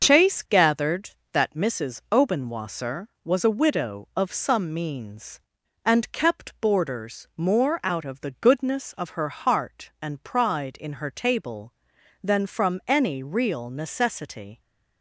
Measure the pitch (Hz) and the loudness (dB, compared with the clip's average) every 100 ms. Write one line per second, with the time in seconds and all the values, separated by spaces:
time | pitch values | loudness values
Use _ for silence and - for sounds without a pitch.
0 | - 294 381 - - 196 160 147 151 101 | 6 6 6 2 2 6 6 4 0 -2
1 | - _ _ 151 131 151 208 - 139 117 | -6 _ _ 0 0 0 -2 0 -6 -6
2 | _ 233 269 160 123 113 107 - 120 143 | _ 2 4 0 -2 -6 -8 -6 -6 -6
3 | 208 _ 156 180 226 214 302 190 120 101 | -10 _ -2 2 2 4 2 2 -4 -6
4 | - - 190 - - 233 170 160 170 139 | -6 -2 -2 -2 0 0 0 -4 -4 -6
5 | 107 104 - - _ _ _ _ 226 233 | -10 -14 -18 -20 _ _ _ _ 2 2
6 | - - 330 - - - 220 202 147 123 | 2 0 0 0 -12 -4 0 2 0 -4
7 | 113 - - - 175 220 269 330 185 170 | -8 -14 -16 -4 0 2 2 0 -2 -4
8 | 147 135 143 127 233 277 262 269 - - | -4 -8 -8 4 4 4 2 -4 -8 -8
9 | 175 - 151 - - 190 123 - - _ | -8 -4 -4 0 2 2 0 -12 -20 _
10 | 151 147 - 247 226 160 139 - 151 143 | -8 -8 -4 0 0 0 -4 -8 -10 -6
11 | 147 - 247 240 131 107 107 _ _ _ | -8 -4 -2 -2 -4 -10 -12 _ _ _
12 | _ _ 185 202 196 - 190 180 - 294 | _ _ 0 0 0 0 0 0 0 2
13 | 226 135 135 196 247 135 120 131 160 - | 2 -2 -4 -2 0 -2 -6 -6 -8 -2
14 | 240 - 147 - 101 113 _ _ _ _ | -2 -2 -12 -12 -14 -18 _ _ _ _